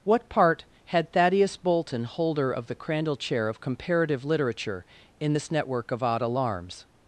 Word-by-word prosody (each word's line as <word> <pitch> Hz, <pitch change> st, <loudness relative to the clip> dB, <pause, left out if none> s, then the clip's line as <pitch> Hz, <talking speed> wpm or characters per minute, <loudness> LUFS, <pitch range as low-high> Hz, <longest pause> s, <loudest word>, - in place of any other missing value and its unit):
What 230 Hz, +4 st, +3 dB
part 165 Hz, -2 st, +4 dB, 0.2 s
had 165 Hz, -2 st, 0 dB
Thaddeus 190 Hz, +2 st, +5 dB
Bolton, 165 Hz, -9 st, 0 dB
holder 150 Hz, -1 st, 0 dB
of 125 Hz, -1 st, -5 dB
the -, -, -7 dB
Crandall 155 Hz, -2 st, -2 dB
Chair 110 Hz, -2 st, -1 dB
of 110 Hz, -, -6 dB
Comparative 150 Hz, +1 st, -1 dB
Literature, 130 Hz, -, -1 dB, 0.4 s
in 150 Hz, -1 st, +1 dB
this 150 Hz, +1 st, -2 dB
network 130 Hz, -7 st, -2 dB
of 130 Hz, 0 st, -2 dB
odd 115 Hz, 0 st, +1 dB
alarms? 115 Hz, -8 st, -3 dB
150 Hz, 160 wpm, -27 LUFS, 120-165 Hz, 0.4 s, Thaddeus